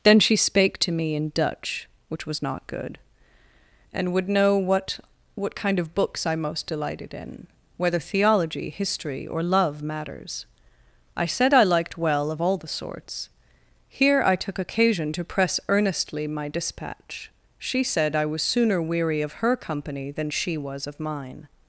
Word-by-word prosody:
Then 215 +1 +10
she 220 - +7
spake 195 -2 +4
to 175 - +3
me 165 -2 -1
in 155 +1 -2
Dutch, - - -2 0.2
which 160 0 -7
was 155 0 -4
not - - -5
good; - - -8 0.9
and 180 -1 -2
would 185 +1 0
know 200 0 +5
what 190 0 0 0.4
what 200 -1 -4
kind 195 -3 0
of 165 -1 -5
books 195 - 0
I 160 -1 +1
most 155 -1 -4
delighted 150 -3 -5
in, - - -12 0.3
whether 175 -1 +1
theology, 195 -3 +2
history, 160 -8 -4
or 165 0 -3
love 175 -5 +2
matters? 155 -1 -7 0.7
I 175 - +1
said 250 - +3
I 255 -4 +10
liked 170 -2 +1
well 150 -2 +1
of 155 - -6
all 185 +3 +2
the 160 -4 -11
sorts. - - -7 0.6
Here 275 0 +4
I 190 - +5
took 195 +1 -6
occasion 190 -4 +2
to 175 0 -4
press 190 0 +1
earnestly 190 -7 +1
my 150 -1 -5
dispatch: 165 +3 -7 0.3
she 260 0 0
said 155 - +1
I 150 0 +2
was 155 0 -2
sooner 210 +1 +3
weary 165 -2 0
of 150 0 -4
her 240 +2 +1
company 145 - -6
than 150 +1 -4
she 165 +2 -1
was 140 -1 -6
of 145 - -10
mine. 145 -2 -8
170 Hz, 170 wpm, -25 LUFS, 150-195 Hz, 0.9 s, Then